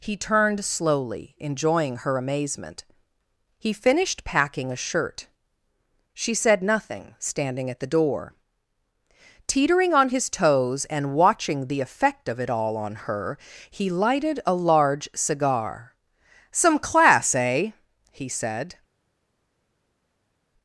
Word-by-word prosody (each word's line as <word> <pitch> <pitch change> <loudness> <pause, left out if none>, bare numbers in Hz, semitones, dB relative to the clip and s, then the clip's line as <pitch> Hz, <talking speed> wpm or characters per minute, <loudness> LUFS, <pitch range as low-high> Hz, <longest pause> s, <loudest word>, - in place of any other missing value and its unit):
He 210 -2 -6
turned 210 -1 +1
slowly, 140 - -2
enjoying 150 -2 -1
her 130 +3 -2
amazement. 140 +2 -5 0.8
He 220 - -2
finished 255 - +1
packing 140 -4 -1
a - - -6
shirt. 475 - -4 0.8
She 235 - -3
said 210 -2 +3
nothing, 190 - -3
standing 130 -3 -4
at 125 - -10
the 135 - -7
door. 160 +2 -1 1.1
Teetering 345 +6 +3
on 270 -2 +6
his 255 -1 -1
toes 135 -5 +2
and 140 -1 -4
watching 165 - +2
the 140 0 -3
effect 275 - -2
of 115 - -5
it 125 0 -4
all 110 -2 -2
on 105 -1 -7
her, 105 +4 -7 0.3
he 200 -2 -4
lighted 265 - 0
a 180 +1 +2
large 155 -5 +3
cigar. 135 -5 -2 0.6
"Some 335 -5 +4
class, 325 - +6
eh?" 125 - 0 0.4
he 135 - -11
said. 115 -3 -6
150 Hz, 120 wpm, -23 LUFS, 130-215 Hz, 1.1 s, on